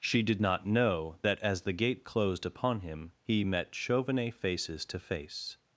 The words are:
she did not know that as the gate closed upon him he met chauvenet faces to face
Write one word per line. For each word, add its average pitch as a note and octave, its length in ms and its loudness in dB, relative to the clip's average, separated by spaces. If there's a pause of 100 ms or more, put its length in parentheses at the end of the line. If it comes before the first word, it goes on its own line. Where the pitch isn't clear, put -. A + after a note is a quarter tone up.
she A#2 200 4
did G#2 180 2
not F#2 240 2
know F#2 580 2
that G2+ 180 2
as G2 220 0
the G2 100 -2
gate G#2+ 320 0
closed G2 400 0
upon A2+ 360 -2
him D#2+ 300 -10 (100)
he G#2+ 220 2
met F#2+ 320 0
chauvenet B2+ 580 0
faces F2 540 -4
to F#2 140 -8
face - 580 -8 (180)